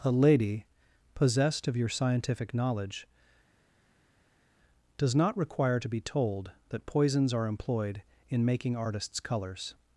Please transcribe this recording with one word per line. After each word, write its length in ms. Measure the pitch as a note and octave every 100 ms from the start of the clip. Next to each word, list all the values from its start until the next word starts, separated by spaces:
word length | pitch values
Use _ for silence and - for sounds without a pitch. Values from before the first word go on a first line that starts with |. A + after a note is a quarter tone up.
"A 60 | C3+
lady, 560 | B2 C#3+ C#3+ G#2 G#2+ - _ _ _ _
possessed 540 | - C3+ A#2 C#3+ - -
of 100 | A#2+
your 120 | A#2
scientific 640 | - B2+ B2 - B2 A2
knowledge, 520 | A#2+ B2+ G#2+ G2 - - _ _ _ _ _ _ _ _ _ _ _ _ _ _ _ _ _ _ -
does 180 | C#3
not 220 | C3+ F3+ G#3
require 420 | D#3+ - C3 B2
to 100 | A#2
be 100 | A2
told 520 | - D3 A#2 G2 F#2+ - _
that 160 | A2+ -
poisons 480 | D3 D3 C#3 C3+
are 140 | A#2+ A2
employed 560 | G#2+ - A#2 G#2 G2+ - _ _
in 160 | B2 A#2+
making 300 | B2 B2+ A#2+
artists' 440 | A2+ G#2 - -
colours. 540 | - A2+ F#2+ F#2+ - - _